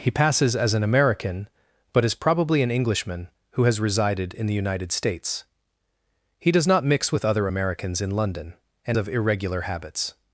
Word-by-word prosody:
He - - +1
passes 145 -3 +3
as 120 -3 +2
an 110 - +1
American, 105 -5 +2 0.5
but 125 - +5
is 115 -1 -1
probably 160 -3 +3
an 120 - -1
Englishman 105 -8 -2 0.2
who 125 - +1
has 120 -3 +3
resided 100 -4 0
in 110 - -5
the 105 -1 -1
United 95 -2 -4
States. - - -2 1.0
He 170 - +3
does 175 -2 +4
not 185 0 +4
mix 140 0 +2
with - - -1
other 110 -2 +1
Americans 95 -1 -3
in 100 -1 -3
London, 90 -5 -4 0.3
and 115 -1 +1
of 105 -2 -1
irregular 100 -7 -1
habits. - - -5
110 Hz, 175 wpm, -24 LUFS, 95-125 Hz, 1.0 s, but